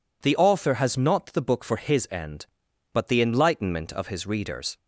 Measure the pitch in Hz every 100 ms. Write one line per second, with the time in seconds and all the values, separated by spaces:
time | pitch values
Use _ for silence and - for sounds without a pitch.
0 | _ _ 139 151 190 196 151 117 127 131
1 | 135 190 - 170 127 120 - - - 143
2 | - 90 78 76 - _ _ _ _ 117
3 | - 120 117 120 165 - 95 82 80 -
4 | 92 90 95 107 92 64 - -